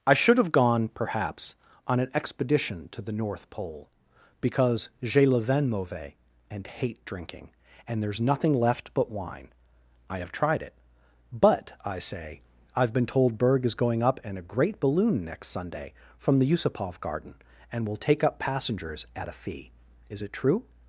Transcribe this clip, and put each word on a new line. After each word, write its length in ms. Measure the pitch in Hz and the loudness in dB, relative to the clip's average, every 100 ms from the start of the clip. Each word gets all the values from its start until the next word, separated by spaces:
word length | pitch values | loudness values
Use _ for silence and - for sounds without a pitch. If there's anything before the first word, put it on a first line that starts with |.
| - | 6
I 80 | |
should 240 | - - 240 | 6 8 6
have 120 | 185 | 4
gone 360 | 143 123 117 113 | 4 4 4 0
perhaps 640 | - 110 110 85 - - - _ - | -4 -4 -2 -4 -6 -12 -12 _ -12
on 140 | - 123 | -2 0
an 100 | 127 | 0
expedition 760 | 151 - - 127 147 - 90 78 | -2 -4 -6 0 0 0 -8 -10
to 120 | - | -12
the 80 | 95 | -8
North 360 | 107 107 92 - | -6 -4 -6 -10
Pole, 360 | - 90 76 71 _ _ _ _ _ | -10 -10 -12 -18 _ _ _ _ _
because 500 | 123 - 127 113 - _ | -2 2 2 0 -4 _
j'ai 240 | 120 143 139 | 2 6 6
le 120 | 123 | 4
vin 300 | 110 139 139 | 2 0 0
mauvais 460 | 104 90 85 71 _ _ _ _ | -2 -4 -8 -12 _ _ _ _
and 160 | 104 | -12
hate 400 | 98 - 127 - | -10 -6 -6 -6
drinking, 460 | - 92 80 71 69 _ _ - - | -12 -10 -10 -14 -18 _ _ -20 -6
and 160 | 113 | -4
there's 160 | 104 104 | -2 0
nothing 320 | 120 143 160 | 0 2 2
left 440 | 135 120 120 - | 4 2 0 -4
but 160 | - 120 | -2 -2
wine. 420 | 104 85 69 65 _ _ _ _ _ _ | -4 -8 -12 -18 _ _ _ _ _ _
I 80 | 95 | -8
have 140 | 87 | -8
tried 320 | - 151 151 | -2 0 0
it. 100 | 73 _ _ _ _ _ _ | -4 _ _ _ _ _ _
But, 420 | 117 208 - - - | 4 4 4 -4 -12
I 140 | 101 92 | -10 -6
say, 420 | - 92 78 78 _ _ _ | -6 -8 -12 -14 _ _ _
I've 180 | - 123 | 0 0
been 120 | 123 | 2
told 320 | 120 135 127 110 | 0 2 2 4
Berg 260 | 123 135 | 2 4
is 120 | 123 | 0
going 260 | - 120 117 | 0 0 2
up 180 | 120 131 | 0 0
in 140 | 107 95 | -8 -10
a 100 | 87 | -6
great 320 | 107 180 214 | 0 0 0
balloon 440 | 135 160 226 135 | 0 2 0 0
next 260 | 80 78 - | -4 -4 -2
Sunday 440 | 95 90 76 71 - - - | -2 -6 -10 -12 -16 -20 -4
from 220 | - 139 | 2 4
the 120 | 131 | 4
Yusupov 480 | 170 131 - 95 85 | 2 0 -2 -8 -6
Garden 360 | 85 78 - - _ - - | -6 -6 -8 -20 _ -20 -10
and 160 | 117 107 | -4 -4
will 80 | |
take 280 | 107 - 151 | -4 0 2
up 160 | 156 - | 2 0
passengers 680 | - 135 - 104 82 78 - | -4 -2 -2 -2 -6 -10 -12
at 140 | - - | -10 -12
a 40 | |
fee. 380 | - - 76 69 - - - - | -10 -12 -12 -16 -20 -20 -20 -12
Is 120 | 101 | -8
it 100 | 101 | -8
true?" 320 | - 131 202 - - | 0 2 2 -2 -20